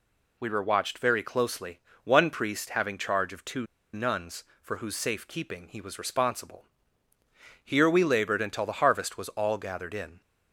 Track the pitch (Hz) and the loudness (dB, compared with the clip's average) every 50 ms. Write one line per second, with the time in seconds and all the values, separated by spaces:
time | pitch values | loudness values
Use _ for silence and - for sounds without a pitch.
0 | _ _ _ _ _ _ _ _ 120 117 107 104 98 104 104 98 95 - - - | _ _ _ _ _ _ _ _ -4 -2 0 0 2 2 2 2 2 0 -6 0
1 | - 123 120 110 98 - - 127 120 117 - - 92 87 85 _ _ _ - _ | 2 2 2 2 0 -2 0 0 0 0 -2 -8 -10 -12 -12 _ _ _ -20 _
2 | _ 104 127 147 170 156 - - 120 107 101 - - - - 113 104 101 98 95 | _ 6 6 6 6 4 0 -2 -2 -2 -2 -6 -8 -4 -2 -2 -2 -2 -4 -6
3 | - - 101 98 95 92 98 - _ - - 135 117 - _ _ _ _ - 107 | -2 0 0 0 0 -2 -6 -12 _ -8 -6 -6 -8 -8 _ _ _ _ -8 -4
4 | 117 127 110 92 85 85 - - - _ _ _ _ - 107 95 120 104 92 - | -2 -2 -2 -4 -6 -10 -14 -16 -16 _ _ _ _ -8 -8 -6 -6 -8 -6 -4
5 | - 131 110 95 - - - 165 160 _ 92 87 90 - - 110 90 98 - - | -2 -4 -4 -4 -8 -10 -10 -10 -8 _ -10 -12 -12 -14 -14 -12 -12 -12 -12 -10
6 | - - - - 127 123 117 - - - - - _ _ _ _ _ _ _ _ | -10 -4 0 0 0 0 -2 -4 -14 -14 -18 -20 _ _ _ _ _ _ _ _
7 | _ _ _ _ _ _ _ _ - - - _ _ - 135 139 156 165 165 180 | _ _ _ _ _ _ _ _ -20 -20 -20 _ _ 0 4 6 6 8 8 6
8 | 180 156 131 110 107 98 104 101 110 101 - - 107 98 104 - 151 139 113 104 | 6 6 4 2 4 2 0 0 0 -2 -2 -4 -4 -4 0 4 6 6 6 4
9 | 92 - - - 95 - - 107 107 107 110 101 101 98 92 87 90 85 101 104 | 0 -6 -8 -8 -10 -8 -4 -2 0 0 0 -2 -4 -8 -8 -8 -8 -8 -8 -8
10 | 87 78 82 92 _ _ _ _ _ _ | -8 -10 -14 -20 _ _ _ _ _ _